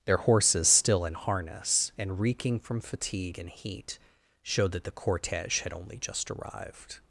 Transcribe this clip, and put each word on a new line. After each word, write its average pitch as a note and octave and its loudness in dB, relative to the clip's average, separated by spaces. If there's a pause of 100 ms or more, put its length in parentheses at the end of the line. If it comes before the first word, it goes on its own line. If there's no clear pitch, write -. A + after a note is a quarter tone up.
Their F#2+ 4
horses G2 6
still F#2 6
in E2 -4
harness, - -2
and F#2+ -4
reeking A#2+ 0
from A#2 -6
fatigue - -6
and F2 -10
heat, - -10 (420)
showed G2 2
that F2+ -6
the - -10
cortege - -2
had - -8
only F2 -12
just - -6
arrived. - -12 (120)